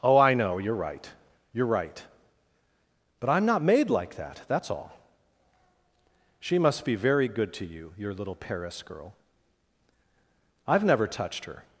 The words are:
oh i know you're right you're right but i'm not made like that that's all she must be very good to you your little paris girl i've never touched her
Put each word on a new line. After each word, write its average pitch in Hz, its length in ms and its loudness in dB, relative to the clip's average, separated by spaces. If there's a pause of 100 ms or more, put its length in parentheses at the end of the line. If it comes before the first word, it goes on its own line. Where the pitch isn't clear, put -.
oh 131 140 8
i 135 160 8
know 101 240 2
you're 104 180 -2
right 78 340 -6 (440)
you're 120 120 -2
right 95 380 -4 (1160)
but 123 100 -2
i'm 180 160 4
not 220 160 2
made 214 280 4
like 90 260 -2
that 76 320 -12
that's - 240 -2
all 80 260 -8 (1400)
she - 180 0
must 156 280 2
be 123 100 0
very 131 320 2
good 107 260 -2
to - 120 -10
you 82 320 -14
your 101 160 -8
little 95 220 -8
paris 87 460 -10
girl 80 340 -16 (1500)
i've 190 160 2
never 127 240 4
touched - 380 -8
her - 200 -16 (160)